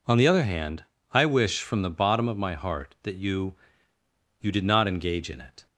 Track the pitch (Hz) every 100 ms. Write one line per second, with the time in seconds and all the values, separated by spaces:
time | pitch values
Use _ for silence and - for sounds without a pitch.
0 | - 120 139 185 120 85 78 80 - _
1 | _ 127 151 135 104 - - 110 92 82
2 | 101 113 120 101 95 80 95 76 71 _
3 | 107 92 98 95 95 - _ _ _ _
4 | _ _ _ _ 104 98 95 107 101 90
5 | 87 85 80 64 - - _